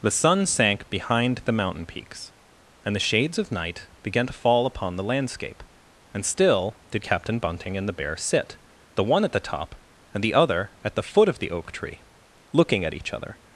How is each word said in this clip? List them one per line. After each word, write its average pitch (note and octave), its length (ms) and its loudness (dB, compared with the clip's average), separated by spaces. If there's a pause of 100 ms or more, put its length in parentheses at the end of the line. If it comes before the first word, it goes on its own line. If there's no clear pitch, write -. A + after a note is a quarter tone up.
The G#2+ 80 2
sun F#3 360 2
sank G#2 420 2
behind A#2+ 560 0
the B2 60 2
mountain F#2 340 -2
peaks, - 460 -14 (520)
and G#2 120 -2
the - 140 -2
shades C3 280 2
of G#3 140 -4
night E2+ 340 -4 (160)
began A#2 260 0
to C3 40 -10
fall A#2+ 320 2
upon F#2+ 320 -4
the F#2+ 80 -4
landscape, B2+ 580 -4 (520)
and G2+ 100 -4
still G#2+ 500 2 (160)
did G#2+ 140 -4
Captain A2 380 -2
Bunting F2 360 -6
and G2 120 -2
the F#2+ 100 -6
bear D#2 180 -4
sit - 420 -2 (360)
the - 80 2
one E3 220 2
at - 80 -2
the G#2+ 80 0
top, - 340 -8 (380)
and G2 120 -2
the A2 100 0
other E3 360 4 (140)
at G#2+ 100 -2
the G#2 80 0
foot G#3 260 4
of C#3+ 100 -4
the - 120 -4
oak E2+ 220 -6
tree - 280 -10 (520)
looking A2 320 4
at D#2+ 100 -2
each - 180 -10
other. - 240 -10 (180)